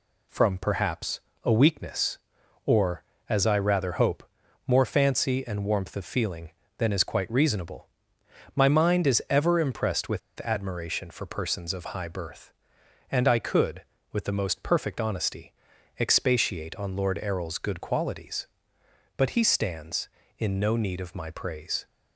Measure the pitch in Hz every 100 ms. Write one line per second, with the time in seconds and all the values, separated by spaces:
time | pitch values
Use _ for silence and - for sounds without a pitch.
0 | _ _ _ - 110 92 - 98 98 82
1 | - - _ _ - 113 143 - 78 -
2 | - - _ _ _ _ - 110 95 85
3 | _ _ _ 107 101 104 101 98 90 85
4 | 113 85 - _ _ _ - 127 127 147
5 | 139 131 - 131 127 104 101 104 95 104
6 | - 127 110 82 82 _ _ - 113 101
7 | - 107 90 120 151 104 85 69 - _
8 | _ _ _ - - - 139 151 170 180
9 | 156 120 - 143 160 175 147 - 101 85
10 | - 104 _ - - 104 98 90 85 -
11 | 87 - 95 - 92 - 85 92 - 95
12 | 85 90 80 - - _ _ _ _ _
13 | _ 131 127 120 - 180 92 78 - _
14 | _ 107 - 101 98 - - 175 107 -
15 | 110 92 - 85 - _ _ _ _ -
16 | 120 - 131 127 - 87 80 - 101 95
17 | 98 95 101 95 82 - 104 90 - 131
18 | 143 92 - - - _ _ _ _ _
19 | _ - 135 139 127 - 101 80 78 -
20 | - _ _ _ 107 95 104 117 104 92
21 | 90 92 82 - 92 78 76 - - _
22 | _